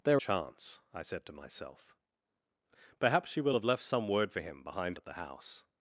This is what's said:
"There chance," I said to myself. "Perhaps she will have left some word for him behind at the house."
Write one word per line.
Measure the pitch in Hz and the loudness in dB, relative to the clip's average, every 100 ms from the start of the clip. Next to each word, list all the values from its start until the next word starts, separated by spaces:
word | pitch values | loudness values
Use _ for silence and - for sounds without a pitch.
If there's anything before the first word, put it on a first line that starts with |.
"There | - 143 | 6 4
chance," | - 98 71 - - - _ | 4 0 -2 -12 -14 -14 _
I | 90 | -12
said | 78 87 - | -8 -8 -8
to | |
myself. | 73 71 - 69 69 _ _ _ _ _ _ _ _ _ _ - _ | -16 -14 -12 -12 -14 _ _ _ _ _ _ _ _ _ _ -20 _
"Perhaps | 123 160 - | 4 4 2
she | - | 0
will | 143 | 2
have | 123 | 4
left | 113 127 | 2 0
some | - 123 107 | 0 0 2
word | 101 104 | 2 2
for | 95 | -2
him | 82 69 | -8 -12
behind | 71 90 90 | -8 -4 -4
at | 90 | -4
the | - | -10
house." | 78 76 67 - - _ _ | -12 -12 -10 -12 -14 _ _